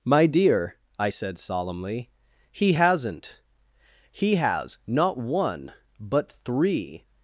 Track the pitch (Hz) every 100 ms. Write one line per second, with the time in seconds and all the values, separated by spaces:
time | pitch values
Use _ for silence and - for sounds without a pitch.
0 | 123 147 165 151 190 104 85 _ _ -
1 | 104 - 98 90 - 92 90 90 95 113
2 | 120 _ _ _ _ - 202 160 175 180
3 | 120 76 - - _ _ _ _ _ _
4 | _ - 202 196 131 82 69 - - 127
5 | 185 123 117 170 147 80 69 - _ _
6 | 104 143 147 - - 127 185 160 76 78
7 | _ _